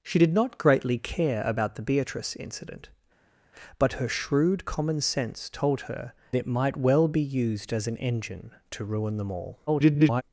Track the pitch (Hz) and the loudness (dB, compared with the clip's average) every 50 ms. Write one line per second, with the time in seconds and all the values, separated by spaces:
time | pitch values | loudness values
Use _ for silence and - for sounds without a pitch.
0 | _ - - 165 170 160 165 208 233 254 - - - 151 135 - - 123 123 117 | _ 0 4 4 6 6 6 2 2 0 -2 4 6 6 6 6 4 0 0 0
1 | - - - - 170 147 120 107 - - 113 117 110 104 - - 107 - 135 139 | -2 -6 -2 0 0 0 0 0 -2 -2 0 0 0 -2 -2 -6 -2 0 0 0
2 | 127 - - - - - - - - - - - - - - - - - - _ | 0 -2 -6 -8 -8 -8 -8 -10 -12 -12 -12 -12 -12 -14 -14 -16 -18 -20 -20 _
3 | _ _ _ _ _ _ _ _ _ _ _ - - - - _ 135 127 - - | _ _ _ _ _ _ _ _ _ _ _ -20 -20 -20 0 _ 0 0 2 -2
4 | 131 110 - - - - 143 143 156 180 196 180 - - - - - 156 160 151 | -4 -4 -4 -6 -4 0 0 2 2 2 0 -2 -4 -6 -6 -4 -2 -2 -2 -2
5 | 139 - - 143 123 110 - - - - - - 139 143 139 127 - - - - | -2 -2 -2 -2 -4 -4 -6 -12 -14 -14 -6 -2 0 0 0 -2 -4 -8 -8 -8
6 | - 123 - _ _ _ - 127 - 131 123 123 131 139 - 151 127 127 135 156 | -10 -12 -14 _ _ _ -4 -2 -2 0 -2 0 0 0 0 2 2 4 6 6
7 | 165 156 151 160 147 139 135 131 120 113 107 104 - - 113 110 101 113 113 - | 4 4 2 0 -2 0 0 0 0 0 0 -2 -4 -4 -4 -2 -2 -4 -4 -2
8 | - 123 120 113 107 - 95 87 87 113 - _ _ _ - - 107 101 107 107 | -2 -2 -2 -2 -4 -6 -10 -12 -14 -16 -20 _ _ _ -10 -8 -6 -4 -2 -2
9 | 107 107 107 107 101 98 95 87 - - - _ _ - 156 143 143 156 147 147 | -2 -2 -2 -2 -4 -4 -4 -6 -8 -10 -12 _ _ -2 2 6 6 4 6 6
10 | 156 151 117 123 - _ | 4 4 4 0 -2 _